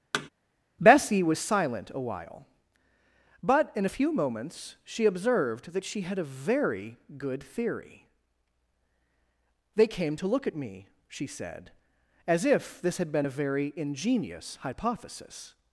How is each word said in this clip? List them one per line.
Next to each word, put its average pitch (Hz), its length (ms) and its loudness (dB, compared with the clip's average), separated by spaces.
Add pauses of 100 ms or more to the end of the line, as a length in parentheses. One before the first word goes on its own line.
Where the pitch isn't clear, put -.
(800)
Bessie 208 420 8
was 160 160 2
silent 139 540 -2
a 135 60 -4
while, 117 480 -8 (960)
but 294 320 4
in 196 100 0
a 190 100 0
few 302 200 0
moments 131 720 -4
she - 240 0
observed 180 680 0
that 185 120 -4
she - 160 -6
had 190 180 -4
a 139 160 -6
very 131 640 -2 (200)
good 135 260 -4
theory. - 640 -6 (1700)
"They 220 120 6
came 156 300 -2
to 185 120 -4
look 262 180 0
at 202 100 -2
me," 98 320 -10 (200)
she 143 200 -8
said, 82 440 -12 (560)
as 170 160 2
if - 380 2
this 175 160 -2
had 170 120 -2
been 147 160 0
a 139 60 0
very 143 460 -2
ingenious 143 840 -4
hypothesis. - 960 -8 (180)